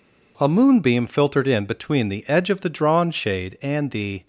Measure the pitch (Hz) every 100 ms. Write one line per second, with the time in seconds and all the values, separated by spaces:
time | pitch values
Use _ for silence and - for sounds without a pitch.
0 | _ _ _ - 143 175 269 254 131 120
1 | 117 - 147 143 135 113 101 113 - 147
2 | 104 101 - 160 180 190 180 143 151 165
3 | 170 - 107 95 92 - 139 147 143 110
4 | 101 98